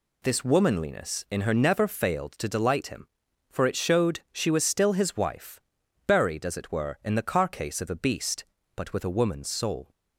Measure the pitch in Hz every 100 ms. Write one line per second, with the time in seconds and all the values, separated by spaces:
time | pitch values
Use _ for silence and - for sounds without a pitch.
0 | _ _ 131 120 127 160 196 92 78 58
1 | - - - 101 104 113 143 196 214 -
2 | 98 76 71 - 110 110 113 143 - -
3 | - _ _ _ _ - 127 - - 170
4 | 170 160 _ - 165 156 - - 202 190
5 | 190 - 90 - - - _ _ _ _
6 | - 196 101 78 87 85 - 82 73 69
7 | 104 107 - 180 185 - 76 - 90 85
8 | 135 98 - - - _ _ - 87 98
9 | 92 95 117 71 71 - 110 69 69 _
10 | _